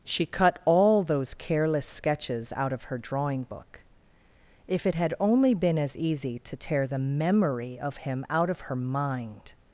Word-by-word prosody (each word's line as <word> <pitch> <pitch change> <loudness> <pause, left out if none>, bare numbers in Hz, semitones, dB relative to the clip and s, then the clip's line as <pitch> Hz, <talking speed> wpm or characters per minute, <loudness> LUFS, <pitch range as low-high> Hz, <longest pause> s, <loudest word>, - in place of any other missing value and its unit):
She 170 - 0
cut 180 +3 +3
all 200 +6 +7
those 145 -6 -1
careless 155 -3 0
sketches 125 -6 -3
out 135 0 -1
of 130 -2 -6
her 130 - -6
drawing 135 +2 -3
book. - - -16 0.8
If 185 +1 -2
it 185 - +3
had 165 0 0
only 245 +5 +5
been 175 -5 +2
as 145 -2 -2
easy 140 -7 -3
to - - -8
tear 140 -3 -1
the 135 0 -4
memory 140 - 0
of 140 +1 -6
him 135 -3 -5
out 165 +3 +2
of 180 - -4
her 135 - -6
mind! 125 -4 -4
145 Hz, 175 wpm, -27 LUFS, 130-170 Hz, 0.8 s, all